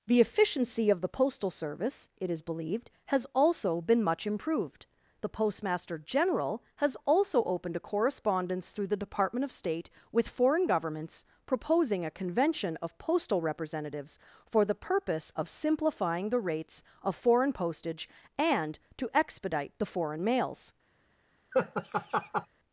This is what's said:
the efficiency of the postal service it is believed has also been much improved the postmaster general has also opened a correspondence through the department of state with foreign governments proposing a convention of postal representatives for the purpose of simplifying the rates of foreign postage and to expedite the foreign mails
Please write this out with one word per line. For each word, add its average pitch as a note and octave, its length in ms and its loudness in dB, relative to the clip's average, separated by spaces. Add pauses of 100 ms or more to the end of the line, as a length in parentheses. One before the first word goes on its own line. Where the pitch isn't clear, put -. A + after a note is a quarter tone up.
the A#3+ 140 6
efficiency B3 680 4
of F#3 120 4
the F3+ 60 -2
postal - 440 0
service D#3 580 -6 (100)
it F3+ 120 -2
is D#3+ 100 -4
believed E3 480 -6 (180)
has C4 280 0
also B3+ 460 2
been A3+ 220 2
much E3 220 0
improved G#3 640 -4 (340)
the G#3 80 -4
postmaster F#3+ 720 -2
general A#3 640 0 (140)
has C#4 280 0
also D#4 380 4
opened F3 320 -2
a F3 100 -6
correspondence F#3 880 -2
through G3+ 160 -4
the G3+ 100 0
department G3+ 460 -2
of C4+ 80 -6
state E3 400 -4 (200)
with A3+ 160 2
foreign D4 400 2
governments D#3+ 600 -2 (200)
proposing B3 600 2
a D#3 60 -4
convention F#3 680 0
of - 180 -8
postal D#4+ 420 0
representatives D3+ 760 -4 (320)
for G#3+ 160 4
the G3+ 100 0
purpose - 600 -2
of - 140 -2
simplifying G#3+ 800 0
the B3 100 0
rates D#3+ 440 -4 (200)
of F#3+ 140 -2
foreign B3 340 4
postage E3 560 -4 (300)
and G3+ 420 0 (180)
to C4 160 -4
expedite E3 680 -2
the G#3 60 0
foreign D#3+ 380 -4
mails G#3 500 -2 (2000)